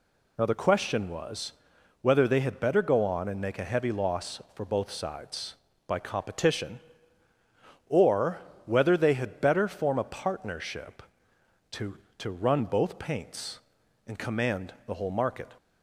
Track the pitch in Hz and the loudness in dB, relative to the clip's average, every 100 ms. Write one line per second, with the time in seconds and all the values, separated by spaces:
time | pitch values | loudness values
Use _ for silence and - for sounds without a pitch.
0 | _ _ _ - 113 110 - 196 - 120 | _ _ _ -2 0 2 4 4 2 -2
1 | 92 82 - 107 - _ _ _ _ _ | -2 -8 -10 -10 -12 _ _ _ _ _
2 | 123 139 123 135 135 98 117 190 165 123 | 4 6 6 4 0 0 2 2 4 2
3 | 104 87 98 98 98 - 92 123 120 101 | 2 0 -4 -4 -6 -6 -2 -2 0 0
4 | 98 87 - - - - 101 104 98 - | 0 -2 -6 -14 -16 -12 -2 0 0 -6
5 | 82 76 65 - - - _ _ - 90 | -8 -10 -12 -10 -12 -14 _ _ -4 -4
6 | - 101 - - 160 - 73 117 - _ | -2 -6 -6 0 0 2 -8 -12 -20 _
7 | _ _ _ _ _ _ - - _ 156 | _ _ _ _ _ _ -20 -20 _ 6
8 | 170 101 143 180 - - - 117 139 175 | 6 6 0 -2 -16 -20 0 4 4 4
9 | 156 131 120 - 143 160 202 - 151 135 | 4 2 -2 0 2 2 -2 -2 -2 0
10 | - - 190 190 107 82 - - - - | -4 -4 -4 -4 -8 -8 -8 -10 -12 -18
11 | - _ _ _ _ _ _ - 104 - | -20 _ _ _ _ _ _ -10 -8 -10
12 | _ - 113 90 117 143 104 104 180 - | _ -10 -10 0 2 2 2 2 0 -2
13 | - 131 80 - - - _ _ _ _ | -6 -6 -8 -12 -12 -14 _ _ _ _
14 | - 107 - 110 120 95 92 - - 95 | -14 -10 -4 -2 0 -2 -6 -14 -10 -6
15 | 98 98 127 - - - _ _ | -4 -2 -2 -4 -16 -16 _ _